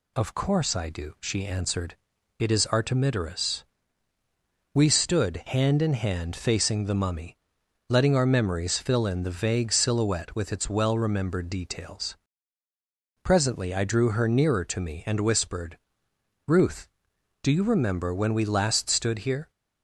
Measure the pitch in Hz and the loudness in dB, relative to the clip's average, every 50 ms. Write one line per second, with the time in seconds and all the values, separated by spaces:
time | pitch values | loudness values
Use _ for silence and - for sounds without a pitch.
0 | _ _ _ - 104 - _ - - 190 202 185 147 - - 90 82 85 82 - | _ _ _ -4 -4 -4 _ -6 -2 0 0 0 0 0 -4 -4 -6 -6 -8 -10
1 | 76 76 - _ - - - 101 98 98 92 92 90 - - 90 87 85 - _ | -10 -12 -12 _ -10 -6 -4 -4 -4 -4 -4 -4 -2 -2 -4 -4 -6 -8 -12 _
2 | _ _ _ _ _ _ _ _ 113 110 113 104 - - - 113 113 - 127 127 | _ _ _ _ _ _ _ _ 0 2 2 2 2 2 0 0 0 0 0 2
3 | 131 139 127 101 82 80 90 - - - - - - _ _ _ _ _ _ _ | 2 0 0 -2 -6 -6 -6 -6 -4 -4 -6 -8 -10 _ _ _ _ _ _ _
4 | _ _ _ _ _ _ _ _ _ _ _ _ _ _ _ 139 151 156 - - | _ _ _ _ _ _ _ _ _ _ _ _ _ _ _ 4 4 6 4 2
5 | - - 180 165 117 90 85 90 - - - 131 135 139 143 147 160 160 143 110 | 2 2 2 2 2 0 -2 -8 -8 -4 0 2 2 2 2 2 2 0 0 0
6 | - 107 92 87 85 85 85 - - 127 113 101 - - 113 107 104 98 101 98 | 0 -2 -2 -2 -4 -6 -8 -4 0 0 2 2 2 0 0 -2 0 0 0 0
7 | 98 92 87 85 82 80 _ _ _ _ _ _ _ _ _ _ _ _ 120 123 | 0 0 -2 -6 -10 -14 _ _ _ _ _ _ _ _ _ _ _ _ 2 4
8 | 135 143 139 131 127 127 127 127 113 95 87 82 85 90 - - - - 127 120 | 4 4 4 4 4 4 4 2 2 2 0 -2 -2 -2 -4 -4 -2 0 0 2
9 | 113 101 90 90 90 92 87 87 - 110 113 120 120 110 - - - 127 120 117 | 2 0 -2 -2 -4 -4 -4 -2 0 0 0 0 0 0 0 0 0 2 0 0
10 | 113 101 95 82 85 - - 110 101 - 107 90 - - 101 104 107 110 113 113 | 0 0 -2 -4 -6 -6 -6 -6 -4 -4 -4 -6 -4 -2 0 2 2 2 2 0
11 | 117 107 104 98 95 92 90 90 87 85 95 92 90 - - - 87 - - - | 0 0 0 0 -2 -2 -4 -4 -4 -4 -6 -6 -6 -8 -10 -12 -12 -14 -12 -10
12 | - - - _ _ _ _ _ _ _ _ _ _ _ _ _ _ _ _ _ | -10 -10 -10 _ _ _ _ _ _ _ _ _ _ _ _ _ _ _ _ _
13 | _ _ _ _ _ - 185 180 139 127 117 - 95 90 90 95 101 101 113 117 | _ _ _ _ _ 4 4 4 4 2 -2 -2 -4 -4 -2 -2 -2 2 2 2
14 | 120 120 101 113 117 113 117 127 147 160 127 95 85 - - 101 90 82 76 85 | 2 2 2 2 2 2 4 4 4 4 2 0 -2 -4 -4 -6 -4 -6 -8 -8
15 | - 110 107 104 104 113 110 - - - - 90 85 80 78 _ _ _ _ _ | -4 -4 -2 0 2 2 2 0 -2 -2 -6 -8 -8 -10 -14 _ _ _ _ _
16 | _ _ _ _ _ _ _ _ _ - 156 185 156 - - - - _ _ _ | _ _ _ _ _ _ _ _ _ 2 4 4 4 2 0 -8 -18 _ _ _
17 | _ _ _ _ _ _ _ _ - 139 143 175 196 226 240 185 123 101 92 90 | _ _ _ _ _ _ _ _ 0 2 2 2 2 2 2 2 2 2 0 0
18 | 90 87 90 92 107 110 110 110 110 104 104 98 101 110 113 - - - - - | -2 -2 -2 0 0 0 2 0 0 2 2 2 2 2 0 -2 -2 -2 -4 0
19 | - 117 113 101 - 135 131 139 156 _ _ _ _ _ _ _ | 0 -2 -2 -2 -2 -4 -4 -4 -6 _ _ _ _ _ _ _